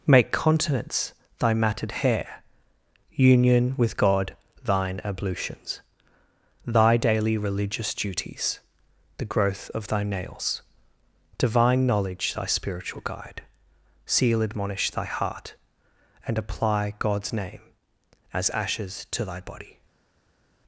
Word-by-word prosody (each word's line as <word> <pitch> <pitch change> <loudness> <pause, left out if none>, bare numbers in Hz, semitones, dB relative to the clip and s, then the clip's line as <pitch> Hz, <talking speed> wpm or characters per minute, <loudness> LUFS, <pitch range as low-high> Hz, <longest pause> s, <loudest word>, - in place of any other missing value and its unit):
Make 130 -5 +8
continence 155 -5 +1 0.3
thy 115 - +3
matted 110 -1 0
hair, - - -1 0.7
union 125 -1 +6
with 120 -2 +1
God 95 -2 +2 0.3
thine 95 -1 0
ablutions, 95 -2 -5 0.8
thy 115 0 +6
daily 110 -1 +2
religious 100 +1 -2
duties 100 -3 -3 0.6
the - - -4
growth 100 -2 -1
of 110 -1 -4
thy 105 -1 0
nails, 100 -3 -3 0.7
Divine 125 +2 +4
knowledge 95 -5 0
thy - - -5
spiritual 90 -3 -2
guide; - - -8 0.6
seal 115 -3 +3
admonish 100 -2 -2
thy - - -4
heart - - -5 0.7
and 115 - -1
apply 105 -1 -1
God's 105 0 -1
name 100 -5 -5 0.7
as - - +1
ashes 95 -2 -3
to 120 - -2
thy 90 -2 -7
body. 90 - -14
105 Hz, 105 wpm, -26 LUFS, 100-115 Hz, 0.8 s, Make